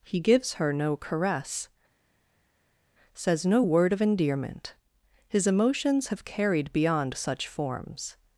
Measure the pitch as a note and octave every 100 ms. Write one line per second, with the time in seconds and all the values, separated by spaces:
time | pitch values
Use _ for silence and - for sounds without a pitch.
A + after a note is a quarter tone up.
0 | - F#3 E3 B3+ - - D3+ C#3+ D3+ D3
1 | - D#3+ F#3+ D#3+ - - - _ _ _
2 | _ _ _ _ _ _ _ _ _ _
3 | _ - - E3 F3+ A3+ G3 E3 F3+ G3
4 | G#3+ G3+ D3 C#3 B2+ - - - _ _
5 | _ _ _ G#3 F#3+ F#3+ A#3 C#4 C#4+ C#4
6 | - G3 - - G#3 E3 C#3+ D#3 D#3 D#3
7 | C3+ B2+ - B2+ - - C#3+ B2 - -
8 | - - _